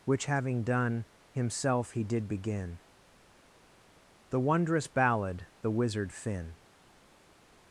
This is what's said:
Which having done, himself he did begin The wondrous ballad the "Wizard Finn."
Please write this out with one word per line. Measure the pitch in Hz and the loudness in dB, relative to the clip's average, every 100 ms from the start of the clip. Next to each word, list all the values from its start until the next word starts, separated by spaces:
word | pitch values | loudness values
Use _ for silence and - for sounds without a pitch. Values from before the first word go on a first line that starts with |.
Which | - 135 | 0 0
having | - 139 131 123 | 2 0 0 -2
done, | 113 123 123 117 113 - - | 2 2 2 0 -6 -16 -8
himself | 131 120 - 139 123 117 | -2 -2 0 2 2 0
he | 117 | -4
did | 104 113 104 | 0 0 0
begin | 104 104 104 90 85 - - - - - - - - - - - - - - - | -4 -2 -4 -4 -10 -16 -20 -20 -20 -20 -20 -20 -20 -20 -20 -20 -20 -20 -20 -4
The | 131 | 0
wondrous | 131 165 165 160 - | 2 2 2 0 0
ballad | 135 127 113 98 90 90 - | 2 4 4 -2 -6 -12 -6
the | 113 | -2
"Wizard | 107 120 107 95 | 0 0 0 -4
Finn." | - - 95 82 80 - - - - - - - - - - - | -6 -6 -6 -8 -14 -20 -20 -20 -20 -20 -20 -20 -20 -20 -20 -20